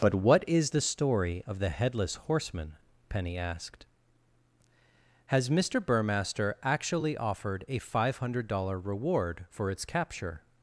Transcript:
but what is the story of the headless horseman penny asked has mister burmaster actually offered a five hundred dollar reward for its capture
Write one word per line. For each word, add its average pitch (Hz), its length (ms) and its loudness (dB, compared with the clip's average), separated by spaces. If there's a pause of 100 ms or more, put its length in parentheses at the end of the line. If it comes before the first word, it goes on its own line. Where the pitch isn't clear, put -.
but 101 140 6
what 117 340 6
is 165 220 4
the 151 120 2
story 95 640 0
of 98 140 -6
the 95 120 2
headless 113 440 0
horseman 82 600 -4 (320)
penny 87 280 -2
asked 87 480 -8 (1400)
has 131 240 2
mister 185 300 2
burmaster 107 800 2
actually 151 540 0
offered 98 500 -4
a 131 120 -4
five 120 400 0
hundred 123 280 -2
dollar 95 320 -2
reward 98 680 -2
for 98 200 -4
its 95 160 -4
capture 95 600 -6 (180)